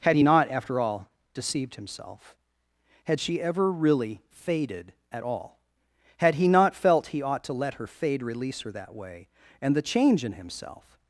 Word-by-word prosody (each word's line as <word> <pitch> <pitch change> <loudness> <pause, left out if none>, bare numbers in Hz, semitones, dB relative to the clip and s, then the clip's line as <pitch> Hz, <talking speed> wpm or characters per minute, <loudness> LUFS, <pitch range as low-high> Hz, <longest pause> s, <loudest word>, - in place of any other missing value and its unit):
Had 165 -1 +4
he 150 -1 +6
not, 155 +2 +7
after 130 -1 -3
all, 105 -4 -3 0.2
deceived 130 -1 -4
himself? 100 -3 -15 0.7
Had 155 -2 0
she 170 +4 -2
ever 190 +3 0
really 145 - +1
"faded" 135 - -5 0.2
at 120 0 -9
all? 120 -1 -7 0.6
Had 165 -3 +4
he 180 +3 +3
not 185 +1 +6
felt 170 -5 +4
he 150 -2 -5
ought 135 -1 -3
to 145 - -6
let 135 +1 -4
her 110 - -10
fade 140 -1 -3
release 120 +3 -6
her 110 - -11
that 100 -3 -13
way? 95 -3 -15 0.3
And 140 +1 +1
the 150 - +2
change 230 - +3
in 105 -4 -6
himself? 85 -7 -14
135 Hz, 180 wpm, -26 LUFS, 110-160 Hz, 0.7 s, not